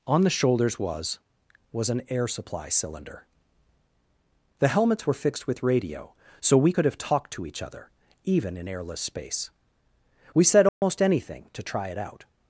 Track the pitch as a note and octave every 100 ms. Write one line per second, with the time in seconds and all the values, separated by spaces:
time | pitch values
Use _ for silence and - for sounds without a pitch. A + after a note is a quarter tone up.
0 | - D#3 F#3+ - C3+ A#2+ A#2 - F#2+ D#2
1 | E2 - _ _ _ _ _ A2+ A2+ B2
2 | - B2+ A#2+ - - F2 D#2 - E2 D#2
3 | C#2+ - _ _ _ _ _ _ _ _
4 | _ _ _ _ _ _ C#3 F#3+ A#3 A3
5 | - C3+ D3 - - B2 B2+ B2+ F2+ D2
6 | - _ - - - C3+ D#3 F3+ D3 -
7 | - D3 - - D#2+ - D2 - - _
8 | _ _ - F#3 G2+ F2+ F2 F#2 E2+ D#2+
9 | - - C#2 - - _ _ _ _ _
10 | _ _ - D#3 F3 G#3 G3 _ F#3+ -
11 | G3 E3 - C2+ - - - A2+ F#2+ F2+
12 | G2+ - - _